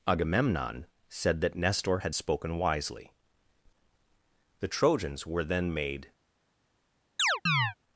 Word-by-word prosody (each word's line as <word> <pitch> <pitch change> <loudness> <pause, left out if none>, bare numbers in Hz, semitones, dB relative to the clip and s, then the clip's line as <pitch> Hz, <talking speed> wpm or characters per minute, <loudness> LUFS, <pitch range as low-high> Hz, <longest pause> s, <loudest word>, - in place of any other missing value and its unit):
Agamemnon 85 - +1 0.2
said 80 - 0
that - - 0
Nestor 90 +1 +1
had 80 -5 -3
spoken 85 +2 -2
wisely. 80 -5 -2 1.5
The - - -3
Trojans 70 -1 +1
were 85 +1 -2
then 90 +2 -1
made 70 -3 -4
85 Hz, 90 wpm, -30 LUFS, 75-90 Hz, 1.5 s, Agamemnon